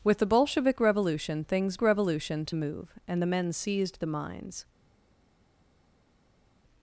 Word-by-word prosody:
With 210 Hz, 0 st, +4 dB
the 220 Hz, -, +2 dB
Bolshevik 265 Hz, +4 st, +3 dB
revolution 170 Hz, -8 st, +1 dB
things 190 Hz, +3 st, -1 dB
revolution 170 Hz, -8 st, +1 dB
to 165 Hz, -, -5 dB
move, 155 Hz, +2 st, -6 dB
and 175 Hz, 0 st, -2 dB
the 175 Hz, -, +1 dB
men 180 Hz, -1 st, 0 dB
seized 195 Hz, +1 st, -3 dB
the 170 Hz, -, -4 dB
mines. 150 Hz, -1 st, -8 dB
180 Hz, 125 wpm, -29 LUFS, 160-210 Hz, -, With